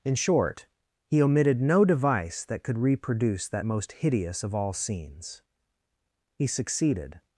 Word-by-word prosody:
In 135 -1 0
short, 125 - +1 0.4
he 150 -1 +3
omitted 145 -2 +4
no 170 +9 +6
device 135 - +1
that - - -7
could 120 -3 -4
reproduce 120 -6 0
that 105 +1 -5
most 110 -2 -4
hideous 95 - -2
of 105 -1 -6
all 100 -2 -2
scenes. 85 -4 -7 1.0
He - - 0
succeeded. - - -2
115 Hz, 140 wpm, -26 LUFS, 100-140 Hz, 1.0 s, no